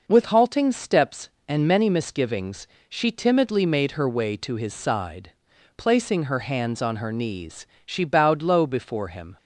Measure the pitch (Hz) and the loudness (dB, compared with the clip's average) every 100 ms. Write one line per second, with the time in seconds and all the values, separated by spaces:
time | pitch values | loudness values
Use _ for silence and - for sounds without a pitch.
0 | - 330 - 220 240 285 277 240 - 170 | 6 4 6 2 4 2 0 -2 2 2
1 | 139 - - _ - 151 151 190 220 175 | 2 -4 -20 _ -4 0 2 4 4 0
2 | - - 123 107 95 101 - _ _ - | -2 -4 -2 -2 -6 -10 -18 _ _ -4
3 | 240 - 240 254 254 208 180 147 139 151 | -4 0 2 2 2 2 2 2 0 0
4 | 135 120 110 104 - 113 110 - - 110 | -2 0 -2 -4 -6 -6 -6 -6 -4 -2
5 | 90 85 98 _ _ _ _ - 226 247 | -4 -12 -20 _ _ _ _ -4 2 2
6 | 233 185 139 131 - 131 117 117 117 110 | 2 -2 0 -4 -2 -4 -2 -2 -4 -4
7 | 110 113 117 95 82 - - _ - - | -6 -4 -4 -6 -10 -16 -20 _ -12 -6
8 | 165 160 151 156 165 175 151 123 - 110 | 2 4 4 2 2 2 2 -2 -6 -8
9 | 95 90 85 90 | -8 -10 -16 -18